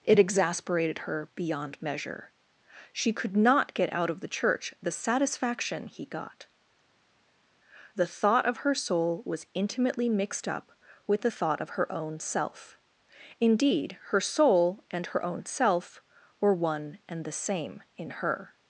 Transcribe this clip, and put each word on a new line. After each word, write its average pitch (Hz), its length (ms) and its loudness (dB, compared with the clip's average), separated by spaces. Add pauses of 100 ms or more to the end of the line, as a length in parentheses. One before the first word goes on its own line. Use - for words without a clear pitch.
It 202 160 8
exasperated 175 800 2
her 156 360 -6
beyond 156 460 -6
measure. - 500 -8 (640)
She - 200 0
could 202 240 -2
not 247 380 4
get - 180 0
out 170 160 0
of 170 120 -6
the - 60 -10
Church - 540 -2
the 175 100 -4
satisfaction 240 960 -2
he - 180 -12
got. - 420 -12 (1500)
The 180 120 2
thought 220 400 2
of 233 120 -2
her 285 160 2
soul 170 500 0
was 165 300 -6
intimately 240 540 0
mixed 202 380 -2
up 151 240 -6 (360)
with 208 160 2
the 240 80 2
thought 160 320 0
of 156 100 -6
her - 200 -2
own 156 300 -6
self. - 580 -6 (600)
Indeed, 226 560 4 (120)
her 202 120 2
soul 190 680 4
and 175 180 -4
her - 160 -2
own 170 220 -6
self 185 560 0 (380)
were 202 140 4
one 156 440 -2 (100)
and 165 160 -6
the 156 80 -6
same 156 500 -6 (140)
in 156 140 -10
her. - 460 -4 (140)